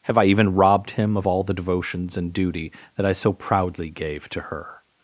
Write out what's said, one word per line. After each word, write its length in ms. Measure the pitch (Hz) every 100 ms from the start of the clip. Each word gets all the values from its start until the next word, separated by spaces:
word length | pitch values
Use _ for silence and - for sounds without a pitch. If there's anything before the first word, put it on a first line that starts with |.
Have 140 | - 113
I 80 |
even 300 | 98 101 104
robbed 360 | 92 95 101 101
him 240 | - 107
of 120 | 104 95
all 180 | 92
the 100 | 95
devotions 600 | 92 90 90 - 87 90 92
and 160 | 87
duty 400 | 87 92 82 82 - - -
that 100 | 98
I 60 |
so 220 | 95 107
proudly 560 | 95 - 101 90 85 82
gave 400 | 78 78 76 -
to 120 | -
her 400 | - 78 - - _ _